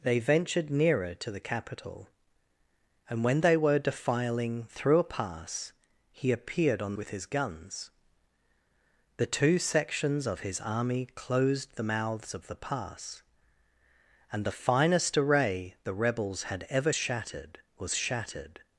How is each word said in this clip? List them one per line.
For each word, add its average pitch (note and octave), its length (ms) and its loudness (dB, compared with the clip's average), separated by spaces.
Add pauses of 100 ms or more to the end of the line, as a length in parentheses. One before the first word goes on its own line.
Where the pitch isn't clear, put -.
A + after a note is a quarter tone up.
They B2 140 2
ventured D3+ 540 2
nearer C#3 440 2
to - 140 -8
the G2+ 100 -8
capital; G2 680 -8 (1000)
and A2+ 120 -2
when C3 200 4
they E3 160 8
were D3 220 6
defiling A#2+ 880 0
through D3+ 280 4
a F3 60 4
pass - 720 -8 (360)
he B2+ 220 0
appeared A#2 500 0
on G2+ 140 -4
with G2+ 140 -8
his G2 180 -8
guns. F#2+ 640 -6 (1300)
The A#2 100 2
two E3 320 4
sections D3 680 0
of F#2 120 -4
his F#2+ 200 -6
army B2 560 -2
closed C3+ 580 0
the A2+ 80 -4
mouths A2 520 -2
of F2+ 120 -12
the G#2+ 80 -10
pass, - 680 -8 (1080)
and G#2 140 -2
the G2 140 -2
finest D#3+ 580 4
array B2+ 640 2
the G2 120 -6
rebels G#2+ 500 -2
had F#2 260 -6
ever C#3+ 220 0
shattered E2 680 -6 (160)
was - 180 -6
shattered. D#2 680 -6 (180)